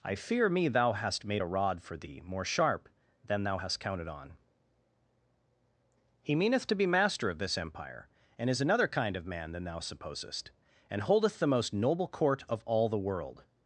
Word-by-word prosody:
I - - -3
fear 230 -2 +2
me 175 -2 +3
thou 120 -3 +4
hast 110 +1 -2
made 105 -1 -1
a - - 0
rod 95 -1 -1
for - - -11
thee 70 0 -14
more 95 +1 -6
sharp - - +2 0.4
than 100 -1 -1
thou 95 -2 -1
hast 95 0 -3
counted 95 -5 -5
on. 70 -4 -12 1.9
He 150 - 0
meaneth 225 - +3
to 220 - +2
be 200 -1 +3
master 190 - +3
of 85 - -8
this - - -1
empire; - - -9 0.3
and 120 +2 0
is 130 - +1
another 140 - +4
kind 100 -3 -1
of 90 -2 -9
man 85 -3 -7
than 85 +1 -8
thou 85 -1 -7
supposest, 85 - -7 0.4
and 100 +1 -3
holdeth 210 - +4
the 165 - +2
most 125 -6 +2
noble 165 - +1
court 140 -3 +1
of 115 -1 -3
all 115 0 +3
the 110 -1 -1
world. 95 -2 -5
105 Hz, 195 wpm, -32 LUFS, 95-155 Hz, 1.9 s, thou